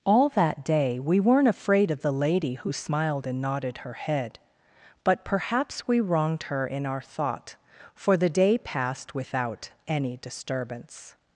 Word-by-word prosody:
All 230 +9 +6
that 155 - +1
day 135 -6 +1
we 165 +9 +3
weren't 250 +6 +6
afraid 200 -3 +3
of 145 -3 -4
the 150 - +1
lady 145 0 0
who 130 - -5
smiled 150 -1 -2
and 130 0 -3
nodded 135 -1 -3
her 125 - -10
head, 130 -4 -4 0.6
but 185 0 +3
perhaps 235 +8 -2
we 240 -1 +4
wronged 160 -6 +1
her 135 -1 -2
in 135 +2 -4
our 135 0 -4
thought, - - -5 0.4
for 195 -1 +3
the 180 0 +3
day 190 +7 +5
passed 130 - -5
without 130 -5 -4 0.2
any 140 -6 -2
disturbance. 125 -1 -8
145 Hz, 160 wpm, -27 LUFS, 130-185 Hz, 0.6 s, All